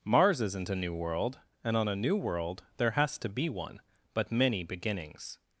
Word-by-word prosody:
Mars 145 - +6
isn't 95 -3 -2
a 100 - 0
new 90 -2 -2
world 85 +10 -2 0.2
and 115 -1 +2
on 110 -1 +2
a 100 - 0
new 120 - +2
world 85 - -2
there 120 -3 +3
has 145 +4 +2
to 115 - -3
be 130 +12 -1
one, 135 - -7 0.3
but - - -1
many 115 -5 +3
beginnings." 90 -2 -5
105 Hz, 195 wpm, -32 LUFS, 90-130 Hz, 0.3 s, Mars